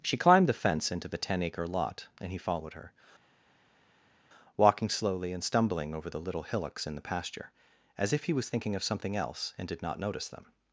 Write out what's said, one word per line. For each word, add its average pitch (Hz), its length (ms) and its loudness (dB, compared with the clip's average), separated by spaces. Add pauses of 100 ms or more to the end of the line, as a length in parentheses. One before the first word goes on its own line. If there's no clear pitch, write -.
She - 140 0
climbed 180 320 8
the 120 40 2
fence 80 380 2
into 87 160 -6
the - 100 -6
ten 90 260 0
acre 85 240 -2
lot 87 400 -2 (120)
and 92 120 -6
he 95 60 -6
followed 80 360 -4
her, - 180 -16 (1700)
walking 104 320 6
slowly 90 440 -2
and 90 100 -6
stumbling 87 520 2
over 80 140 -6
the 80 120 -6
little 85 220 -4
hillocks 82 440 -4
in 76 80 -6
the 71 60 -8
pasture - 500 -8 (460)
as 104 160 0
if 147 120 -2
he 175 80 0
was 131 160 0
thinking 113 260 -2
of 95 80 -2
something 101 340 -2
else - 400 -4
and 92 120 -6
did 85 120 -6
not 85 200 -4
notice 98 300 -4
them. - 180 -16 (240)